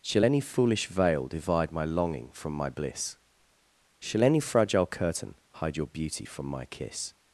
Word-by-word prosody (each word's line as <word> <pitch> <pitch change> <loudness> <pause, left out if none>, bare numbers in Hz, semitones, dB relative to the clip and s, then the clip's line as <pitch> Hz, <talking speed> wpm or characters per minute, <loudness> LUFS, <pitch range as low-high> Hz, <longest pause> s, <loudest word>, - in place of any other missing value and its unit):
Shall - - +4
any 140 +5 +6
foolish 120 -5 +2
veil 85 -7 +2
divide 80 +2 0
my 80 -1 -2
longing 80 -5 -2
from 80 - -8
my 75 -1 -3
bliss? - - -5 0.8
Shall 110 - -1
any 140 +6 +7
fragile 110 -9 +4
curtain 85 -1 -3 0.2
hide - - -4
your - - -3
beauty 80 -1 -6
from 75 - -9
my 65 -3 -6
kiss? - - -7
85 Hz, 165 wpm, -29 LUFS, 75-105 Hz, 0.8 s, any